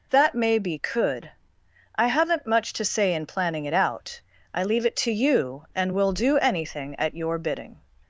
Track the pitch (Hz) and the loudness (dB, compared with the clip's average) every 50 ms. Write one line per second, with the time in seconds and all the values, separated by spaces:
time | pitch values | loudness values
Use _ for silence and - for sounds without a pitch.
0 | _ _ - 269 294 - - 240 226 226 226 226 196 185 160 151 - - - 240 | _ _ 4 4 4 4 2 0 2 2 2 2 2 -2 -4 -4 -6 -4 0 0
1 | 214 156 131 120 - - - _ _ _ _ _ _ _ _ _ _ _ - - | 0 0 0 -4 -8 -14 -20 _ _ _ _ _ _ _ _ _ _ _ -2 0
2 | 226 247 240 294 330 330 339 302 - 226 220 226 214 - - - 214 - - 220 | 0 2 2 2 2 2 0 -2 0 0 0 0 0 -2 -6 -4 -4 -2 0 0
3 | 208 185 170 156 156 - - 190 180 170 160 156 147 143 151 185 185 139 117 - | 2 2 0 -2 -4 -4 -4 -2 -2 -2 -2 -4 -4 0 2 2 2 2 -2 -6
4 | _ - - - _ _ _ _ _ _ - - 185 202 220 233 226 233 - - | _ -14 -16 -16 _ _ _ _ _ _ -4 -4 0 0 0 0 0 0 -2 0
5 | - 240 220 208 254 294 285 190 135 127 127 143 - _ _ 185 185 185 180 196 | -2 -2 0 2 2 2 4 2 2 -2 -6 -12 -14 _ _ -2 -2 0 2 2
6 | 196 196 190 180 226 269 294 285 - 262 202 170 160 - - 147 135 143 143 - | 2 2 2 2 2 2 2 4 2 2 0 0 -4 -6 -6 -8 -8 -8 -4 -4
7 | 156 156 - 165 160 160 165 165 160 156 139 123 120 117 - - _ _ _ - | -4 -4 -2 -4 -2 -2 -2 -2 -2 -4 -4 -4 -8 -14 -16 -20 _ _ _ -20
8 | - | -20